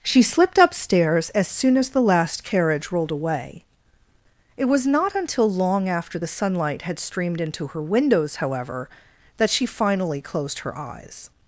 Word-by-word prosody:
She 260 Hz, -, +6 dB
slipped 345 Hz, -, +3 dB
upstairs 170 Hz, -, +4 dB
as 200 Hz, -4 st, +1 dB
soon 260 Hz, +7 st, +3 dB
as 260 Hz, -1 st, +1 dB
the 265 Hz, -1 st, +1 dB
last 175 Hz, -7 st, +2 dB
carriage 160 Hz, -7 st, -1 dB
rolled 165 Hz, -3 st, -2 dB
away; 155 Hz, +1 st, -5 dB, 0.9 s
it 270 Hz, -, -1 dB
was 270 Hz, 0 st, +2 dB
not 310 Hz, +9 st, +1 dB
until 280 Hz, -, +1 dB
long 190 Hz, +1 st, 0 dB
after 175 Hz, -1 st, -4 dB
the 170 Hz, 0 st, -6 dB
sunlight 170 Hz, -6 st, -3 dB
had 175 Hz, -2 st, -6 dB
streamed 175 Hz, -2 st, -4 dB
into 155 Hz, -2 st, -6 dB
her 160 Hz, +2 st, -8 dB
windows, 170 Hz, -, +1 dB
however, 130 Hz, -2 st, -6 dB, 0.5 s
that 220 Hz, -1 st, +2 dB
she 255 Hz, -, +2 dB
finally 190 Hz, -10 st, -2 dB
closed 145 Hz, -1 st, -5 dB
her -, -, -9 dB
eyes. -, -, -12 dB
180 Hz, 160 wpm, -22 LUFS, 160-245 Hz, 0.9 s, She